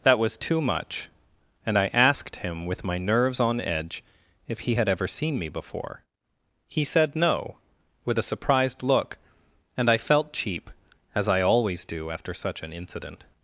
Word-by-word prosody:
That 130 -3 +7
was 115 -1 0
too 165 -1 0
much, 130 -7 -3 0.6
and 105 - +2
I 100 -1 +4
asked 130 +3 +5
him, 85 -1 -6
with 90 +1 -5
my 90 -2 -2
nerves 120 +8 +2
on 120 0 +2
edge, 80 0 -3 0.4
if - - -6
he 120 - 0
had 115 -3 +2
ever 95 -1 +1
seen 150 +7 -1
me 80 - -4
before. - - -9 0.7
He 155 - 0
said 155 +1 +3
"No", 170 0 +1 0.5
with - - 0
a - - +4
surprised 130 -2 +1
look, 135 +1 +1 0.6
and 120 -2 +3
I 115 - +7
felt 150 +5 +2
cheap, 95 - -4 0.4
as - - 0
I 95 - +4
always 95 -3 +3
do 80 -1 -7
after 80 - -7
such - - -4
an 80 0 -9
incident. 85 +2 -11
115 Hz, 175 wpm, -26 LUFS, 90-130 Hz, 0.7 s, That